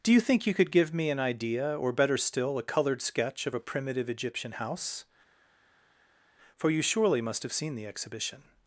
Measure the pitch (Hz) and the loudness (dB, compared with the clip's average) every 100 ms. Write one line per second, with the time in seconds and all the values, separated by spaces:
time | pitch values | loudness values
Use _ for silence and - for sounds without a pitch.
0 | - 240 240 254 220 190 175 175 156 165 | 6 6 6 2 2 2 4 6 4 0
1 | 156 139 131 120 117 117 147 151 127 123 | 0 0 -2 0 -2 0 -2 -2 0 2
2 | 139 127 - - 127 135 - - 139 123 | 2 2 0 -2 -2 -2 0 0 0 -2
3 | - - 117 - 139 120 - 143 135 127 | -2 -2 -2 -4 -6 -6 -4 -6 -4 -4
4 | 120 123 127 - 123 107 113 175 - - | -4 -4 -6 -6 -10 -8 -6 -6 -8 -10
5 | - _ _ _ _ _ _ _ _ _ | -14 _ _ _ _ _ _ _ _ _
6 | _ _ _ _ - _ 160 156 147 226 | _ _ _ _ -20 _ 0 2 0 2
7 | 214 131 113 107 120 - 156 123 104 - | 2 2 0 -6 -6 -6 -6 -8 -10 -10
8 | 110 110 - 123 - _ | -10 -8 -8 -10 -20 _